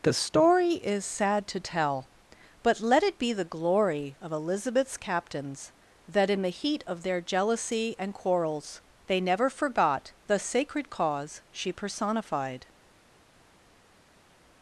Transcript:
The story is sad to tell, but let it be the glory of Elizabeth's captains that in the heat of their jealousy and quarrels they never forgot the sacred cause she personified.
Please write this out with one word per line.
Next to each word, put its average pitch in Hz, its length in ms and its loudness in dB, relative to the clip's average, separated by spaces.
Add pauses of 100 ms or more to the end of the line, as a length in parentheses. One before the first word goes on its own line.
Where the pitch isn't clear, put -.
The 147 100 4
story 339 600 4
is 202 320 -2
sad 208 440 0
to 190 100 -6
tell, 143 500 -2 (540)
but 233 160 4
let 240 240 4
it 392 140 0
be 240 160 0
the 185 180 -2
glory 165 680 0
of 165 100 -8
Elizabeth's 208 640 -2
captains 143 800 -6 (340)
that 196 220 2
in 196 120 2
the 180 140 -2
heat 294 320 -2
of 175 160 -6
their 185 160 -2
jealousy 220 800 0
and 196 140 -6
quarrels 165 680 -2 (260)
they 185 120 2
never 185 300 2
forgot 185 640 0 (140)
the 202 120 2
sacred 277 500 -2
cause 151 520 -4 (100)
she - 220 -6
personified. 196 960 -4 (1900)